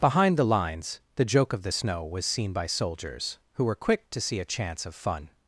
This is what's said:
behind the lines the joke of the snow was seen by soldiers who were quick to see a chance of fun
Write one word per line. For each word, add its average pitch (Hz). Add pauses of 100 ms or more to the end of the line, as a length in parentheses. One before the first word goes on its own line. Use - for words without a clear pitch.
behind 175
the 147
lines 87 (160)
the 135
joke 127
of 98
the 95
snow 87
was 87
seen 101
by 87
soldiers 80 (160)
who 131
were 110
quick -
to 117
see -
a 90
chance 87
of 80
fun 78 (180)